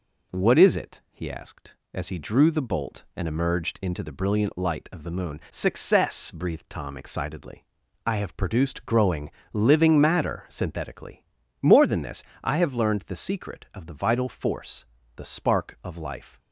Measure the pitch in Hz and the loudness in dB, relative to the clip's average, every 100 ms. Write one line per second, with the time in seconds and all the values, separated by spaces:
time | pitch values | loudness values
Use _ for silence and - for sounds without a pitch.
0 | _ _ _ 92 101 139 185 92 - - | _ _ _ 0 4 8 6 6 -8 -18
1 | _ _ 78 64 - - - _ _ - | _ _ -8 -8 -12 -18 -20 _ _ -8
2 | - 90 - 113 156 151 123 78 67 - | -4 -6 0 4 4 2 -2 -4 -4 -12
3 | - - 82 78 85 87 82 - 92 87 | -16 -6 -4 0 0 0 -4 -6 -6 -4
4 | 78 71 95 104 104 - 90 80 - 82 | -8 -4 0 0 0 -2 -4 -4 -10 -12
5 | 78 87 87 73 - - - - - 202 | -6 -4 -6 -8 -10 -4 -2 0 0 2
6 | 170 - - 78 90 80 _ 90 71 69 | 0 -4 -6 -4 -6 -6 _ -10 -8 -10
7 | - - 76 76 - - _ _ _ _ | -8 -6 -6 -8 -14 -18 _ _ _ _
8 | - 107 101 - 90 120 135 - - 113 | -4 -4 -4 -2 0 2 0 -4 0 2
9 | 101 78 73 _ _ 107 110 151 160 156 | 4 0 -6 _ _ 0 4 6 6 6
10 | 151 175 92 58 - - 90 85 78 - | 4 2 -2 -8 -12 -4 -4 -4 -8 -10
11 | 50 - _ _ _ _ 139 262 269 98 | -16 -16 _ _ _ _ 6 8 6 2
12 | 65 - - - - 147 165 123 110 107 | -2 -8 -12 -8 -4 0 0 0 0 0
13 | - 92 - 196 - - - 101 80 76 | -4 -6 -4 -4 -6 -14 -14 -14 -12 -4
14 | 101 120 127 - 120 80 - - - _ | 0 0 -2 -4 -4 -4 -8 -14 -14 _
15 | _ - - - 127 101 - - 95 82 | _ -14 -8 -2 2 2 0 -14 -12 -8
16 | 78 62 - _ _ | -8 -10 -14 _ _